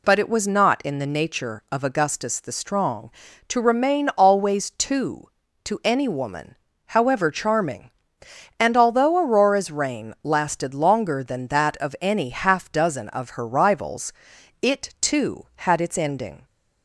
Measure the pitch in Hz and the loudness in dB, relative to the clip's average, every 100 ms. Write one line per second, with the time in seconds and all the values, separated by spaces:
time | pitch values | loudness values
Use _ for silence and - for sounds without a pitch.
0 | - 196 - 226 202 202 196 120 143 143 | 4 2 2 -2 0 4 4 2 -4 -6
1 | 143 147 160 - 123 107 _ 135 139 151 | -4 -2 -2 -4 -8 -10 _ -4 -4 -2
2 | 147 - 123 - - - - 202 170 107 | -2 -2 -8 -8 -8 -10 -4 -2 -2 -4
3 | - - - - _ 247 233 233 269 285 | -12 -20 -20 -20 _ 0 2 2 0 0
4 | 285 - 190 196 202 202 - - - 269 | -2 4 6 6 2 -2 -4 -8 -2 -2
5 | 185 78 - _ _ _ - 208 202 247 | -2 -8 -18 _ _ _ -10 -4 0 0
6 | 277 143 120 87 - - _ _ _ 226 | -2 -4 -6 -8 -14 -20 _ _ _ 2
7 | 240 254 165 - 214 220 170 110 - _ | 2 2 0 0 -2 0 -2 -6 -16 _
8 | _ _ - - - _ 233 240 233 233 | _ _ -20 -20 -20 _ 2 4 4 4
9 | 294 349 311 208 202 202 180 147 139 120 | 2 2 4 4 6 2 -2 -4 -4 -6
10 | 110 - 143 151 147 - 165 139 165 226 | -12 -10 0 0 0 -6 -8 0 2 2
11 | 202 139 131 127 127 143 151 - 143 - | 0 -4 -4 -8 -2 2 2 0 -8 -4
12 | 190 208 127 - 196 185 - 151 170 139 | -2 -2 -4 -2 0 0 -2 0 0 -2
13 | 107 127 127 - 117 131 190 180 78 - | -8 -10 -10 -8 -4 2 2 2 -4 -8
14 | - _ - - _ _ 240 269 - _ | -12 _ -20 -20 _ _ -2 -2 -6 _
15 | - 294 190 90 - _ - 165 170 - | -4 -2 -2 -6 -16 _ 0 0 0 -4
16 | 151 135 104 71 _ _ _ _ | -4 -4 -10 -14 _ _ _ _